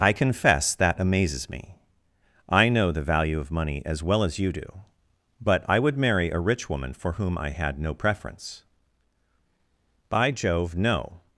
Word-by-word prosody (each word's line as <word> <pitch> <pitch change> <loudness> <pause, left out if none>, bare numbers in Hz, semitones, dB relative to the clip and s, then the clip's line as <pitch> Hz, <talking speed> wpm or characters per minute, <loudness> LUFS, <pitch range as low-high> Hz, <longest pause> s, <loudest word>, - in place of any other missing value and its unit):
'I 100 +2 +7
confess 125 +4 +3
that 95 0 +2
amazes 95 -8 0
me. - - -13 0.7
I 105 +5 +7
know 110 -8 +2
the 80 -1 -4
value 80 0 0
of 75 - -11
money 75 -3 -4
as 80 -2 -5
well 100 +6 +1
as 85 -4 -2
you 95 -2 -1
do, 95 +1 -13 0.6
but - - +2
I - - +4
would 150 -1 +1
marry 100 -11 +2
a 85 - -3
rich 115 +5 -1
woman 65 -3 -6
for 85 - -6
whom 90 -2 -3
I 75 -3 -5
had 75 -2 -5
no 80 -1 -4
preference. 105 -2 -5 1.5
By 120 +5 +3
Jove, 85 -8 -2
no! 95 -4 -1
90 Hz, 170 wpm, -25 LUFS, 80-105 Hz, 1.5 s, I